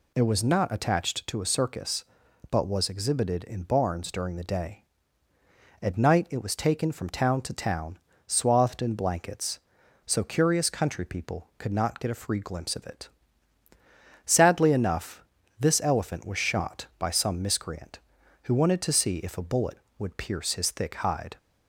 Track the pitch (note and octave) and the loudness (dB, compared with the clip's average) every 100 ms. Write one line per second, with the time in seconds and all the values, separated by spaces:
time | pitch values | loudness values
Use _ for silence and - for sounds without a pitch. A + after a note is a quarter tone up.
0 | _ - A2+ G#2+ A#2 F3+ F#3 A2 - F#2 | _ 2 2 2 2 2 0 -2 0 0
1 | - - - A2 F#2+ - B2 - - - | 0 -6 -6 -6 -2 0 0 -2 -6 -6
2 | - _ _ _ - A2 F#2+ G2 F2+ G2 | -6 _ _ _ 0 0 2 0 -2 -2
3 | G#2+ C#3+ F#2+ F2 - G#2 F2 C3+ A#2 E2+ | -2 0 0 -2 -4 -8 0 2 2 -2
4 | E2+ F#2+ F2+ E2+ F2 F#2+ E2+ G#2+ _ _ | -6 -6 -4 -6 -4 -4 -4 -10 _ _
5 | _ _ _ _ _ _ _ _ G#2+ F#2 | _ _ _ _ _ _ _ _ -4 4
6 | C3 E3+ F3 C3+ G#2+ - D#3 D3+ D#3+ - | 6 6 2 -6 -4 0 0 2 -2 -4
7 | F2+ - B2+ C3 - - A2+ E2 D#2+ F2+ | -8 0 2 2 -4 -4 -2 -2 -4 -12
8 | _ _ - - A#2+ A#2+ B2 - A#2+ G#2+ | _ _ -4 0 4 4 4 0 -4 0
9 | F#2+ F2+ - G2+ - - _ _ _ _ | -2 -2 -8 -8 -8 -8 _ _ _ _
10 | - - G2+ - E3 E3+ E3 - D3+ - | -2 -2 0 2 2 2 -2 0 -2 -2
11 | F2 F2 - E2+ - _ - G2+ A2+ - | -6 -8 -8 -10 -12 _ -2 0 0 0
12 | A#2+ A#2 - G#2 - F2 D#2+ - - - | -6 -6 -2 -4 -2 -8 -6 -8 -10 -16
13 | - _ _ _ _ _ _ _ _ _ | -20 _ _ _ _ _ _ _ _ _
14 | - - - - E3+ F3 D#3 C3+ A2+ E2 | -20 -18 0 8 8 8 4 6 4 0
15 | - - _ _ _ _ D3 - D3 B2+ | -4 -18 _ _ _ _ 2 2 2 0
16 | - F2 - F#2+ - G#2 - - - _ | 0 -8 -6 -4 -2 -2 -4 -8 -18 _
17 | E2+ - G#2+ F2 F#2+ - - D#2 - - | -2 0 0 -2 -2 -2 -4 -12 -14 -20
18 | _ _ _ _ - B2 E3 F3+ - D3 | _ _ _ _ 0 4 4 2 2 0
19 | - F2 F2+ - E2+ B2+ G#2 - _ _ | 0 -4 -6 -8 -2 -2 -2 -6 _ _
20 | G2+ - - F#2 - - F2 - F2 - | -8 -8 -6 -4 -4 -4 -4 -2 -6 0
21 | G2 E2 D#2 - _ _ | -2 -2 -8 -16 _ _